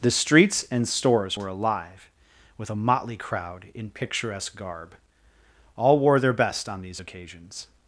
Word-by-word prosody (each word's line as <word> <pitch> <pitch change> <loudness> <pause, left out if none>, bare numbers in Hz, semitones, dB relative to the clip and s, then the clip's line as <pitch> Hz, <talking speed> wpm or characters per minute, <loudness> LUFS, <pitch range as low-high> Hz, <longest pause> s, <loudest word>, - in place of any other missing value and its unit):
The 120 - +3
streets 165 - +5
and 120 -2 -1
stores 110 -8 +1
were 100 -1 -8
alive 95 -2 -6 0.5
with 110 0 -11
a 110 - -7
motley 120 +1 -1
crowd 90 0 -9
in 110 -3 -12
picturesque 100 -1 -6
garb, 85 -4 -13 0.8
all 140 +5 +4
wore 140 0 +5
their 130 -1 +1
best 115 - -1
on 95 -2 -10
these 90 0 -13
occasions. 90 -1 -15
105 Hz, 150 wpm, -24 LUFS, 90-120 Hz, 0.8 s, streets